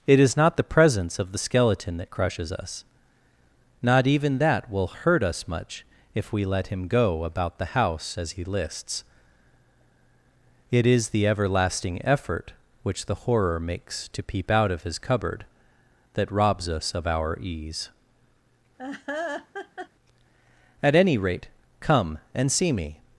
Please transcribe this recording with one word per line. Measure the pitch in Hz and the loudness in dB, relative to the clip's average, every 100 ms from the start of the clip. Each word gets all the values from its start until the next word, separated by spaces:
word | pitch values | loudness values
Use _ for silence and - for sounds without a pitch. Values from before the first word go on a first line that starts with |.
| - | 6
It | 139 | 6
is | 135 - | 8 6
not | 160 - | 2 2
the | |
presence | - - 160 107 85 - | 2 6 6 6 -2 -4
of | 92 | -6
the | 101 | -4
skeleton | - 123 120 98 - 85 | 0 4 4 2 -4 -8
that | - | -8
crushes | - 92 - 82 | -2 -2 -2 -6
us. | - 87 - _ _ _ _ _ _ _ _ _ _ | -8 -10 -14 _ _ _ _ _ _ _ _ _ _
Not | 120 127 131 | 4 4 4
even | 143 147 131 | 2 0 2
that | 156 113 - | 2 2 -2
will | 98 90 | -4 -4
hurt | - 165 170 | -2 0 2
us | 95 - - | 0 -2 -6
much | 85 - - - _ _ | -8 -8 -16 -18 _ _
if | 113 - | -6 -2
we | 104 | -2
let | 98 95 92 | 0 -2 -2
him | 95 90 | -6 0
go | 120 113 80 | 2 2 0
about | 82 87 87 - | -4 -4 -4 -4
the | 90 | -4
house | - 101 80 - - | 0 0 -2 -8 -8
as | 80 | -8
he | - | -8
lists. | 87 98 78 - - - _ _ _ _ _ _ _ _ _ _ _ _ _ _ _ _ _ | -6 -4 -6 -8 -12 -12 _ _ _ _ _ _ _ _ _ _ _ _ _ _ _ _ _
It | 120 120 | 4 6
is | 123 110 | 4 2
the | 107 101 | 2 2
everlasting | 104 101 95 92 - 95 87 | 2 2 2 2 0 -6 -4
effort | - 143 - 85 - - _ _ | -2 -2 -2 -6 -8 -20 _ _
which | 101 - - | -6 -6 -6
the | |
horror | 101 - 120 92 82 | -6 0 2 2 -2
makes | 85 87 - - - | -4 -8 -8 -14 -10
to | - | -12
peep | - 101 - | -6 -6 0
out | 107 107 | 2 2
of | 87 | -2
his | 87 85 | -6 -10
cupboard | - 123 90 - - _ _ _ _ _ _ | -4 -2 -2 -8 -14 _ _ _ _ _ _
that | - 98 | -4 -2
robs | 98 104 95 87 | 2 2 0 -4
us | 80 - | -4 -4
of | 87 82 | -4 -2
our | 80 80 85 | -2 -2 -6
ease. | 95 80 78 78 - _ _ _ _ _ _ _ _ _ 254 294 - 294 330 302 - 392 - - 349 _ _ _ _ _ _ _ _ _ | -8 -8 -8 -10 -12 _ _ _ _ _ _ _ _ _ -12 -12 -8 -6 -6 -8 -10 -16 -14 -16 -16 _ _ _ _ _ _ _ _ _
At | 143 151 | 4 4
any | 190 120 | 4 2
rate | 95 87 - _ _ _ | 0 -4 -10 _ _ _
come | - 143 85 80 _ | 2 2 2 -6 _
and | - 135 | -2 0
see | - 180 | 0 0
me. | 113 76 78 _ | 0 -4 -10 _